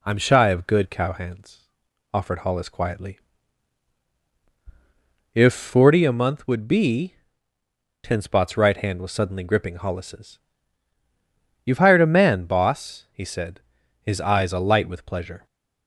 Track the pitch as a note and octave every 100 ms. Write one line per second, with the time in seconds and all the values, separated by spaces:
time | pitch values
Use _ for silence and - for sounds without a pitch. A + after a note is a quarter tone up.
0 | G2+ G#2 - C3+ G#2+ F2+ - G#2+ F#2+ -
1 | F#2+ F#2 F2+ F2+ - _ _ _ _ _
2 | _ G2+ - F2+ F#2+ F2+ - - F2+ E2+
3 | G2 F#2+ _ _ _ _ _ _ _ _
4 | _ _ _ _ _ _ - _ _ _
5 | _ _ _ A2+ B2 - - B2+ C3+ F3
6 | D#3 A#2+ B2 D3+ - A#2 G#2+ G3 E3+ A#2
7 | F#3 _ _ _ _ _ _ _ _ _
8 | - A2 - G2+ F#2 - G#2 G2 G2+ F2+
9 | F#2 - G2+ F#2+ F2+ - G2 F2 G2+ F2
10 | - - G#2 _ _ _ _ _ _ _
11 | _ _ _ _ _ _ - B2+ F#3+ F3+
12 | D#3+ E3+ G3 F#2+ E2+ F#2 F#2+ D3 - -
13 | _ - F#2+ - F2 F2+ _ _ _ _
14 | - F#2+ F2+ G2+ F#2 F2+ F#2+ G#2+ F2+ F2+
15 | - F2 E2+ F2 _ _ _ _